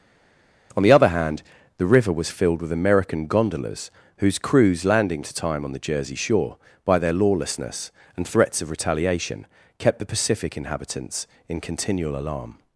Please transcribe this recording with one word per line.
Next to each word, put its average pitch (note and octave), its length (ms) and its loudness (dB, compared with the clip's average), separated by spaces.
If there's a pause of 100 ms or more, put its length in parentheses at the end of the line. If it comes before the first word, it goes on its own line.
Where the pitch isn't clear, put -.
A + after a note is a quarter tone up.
(760)
On G2 60 2
the G2+ 80 8
other C#3 180 8
hand, D#2+ 340 -2 (340)
the F2+ 80 0
river G#2 280 4
was D#2+ 180 -4
filled E2+ 300 0
with D#2+ 100 -6
American E2+ 560 0
gondolas, E2 640 -2 (260)
whose G2 220 0
crews, F#2+ 460 4
landing F#2+ 380 2
to - 120 -14
time D2+ 300 -4
on C#2 80 -8
the C2 60 -10
Jersey C#2 380 -4
shore, D#2+ 400 0 (280)
by F#2 140 4
their E2 140 0
lawlessness, F2 800 -2 (260)
and F2+ 100 -4
threats - 340 2
of D#2 100 -8
retaliation, E2+ 760 -2 (320)
kept - 200 2
the G2+ 80 -8
pacific - 500 -4
inhabitants C#2+ 680 -8 (200)
in E2 140 -6
continual E2 560 -4
alarm. C#2 420 -8 (160)